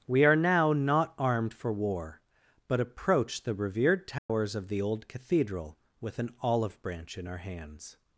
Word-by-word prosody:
We 130 +3 +6
are 150 +1 +9
now 165 -1 +5
not 150 +3 +2
armed 120 -4 +1
for 115 +1 -4
war, 95 -7 -4 0.5
but 125 - +1
approach 125 - 0
the 115 - -2
revered 115 - +1
towers 110 -6 -3
of 100 -4 -6
the 100 0 -2
old 110 +2 -3
cathedral 105 - -2 0.2
with - - -8
an 120 0 -4
olive 115 -5 0
branch 85 -3 -9
in 90 -1 -9
our 90 0 -9
hands. 85 -5 -12
115 Hz, 170 wpm, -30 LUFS, 95-135 Hz, 0.5 s, are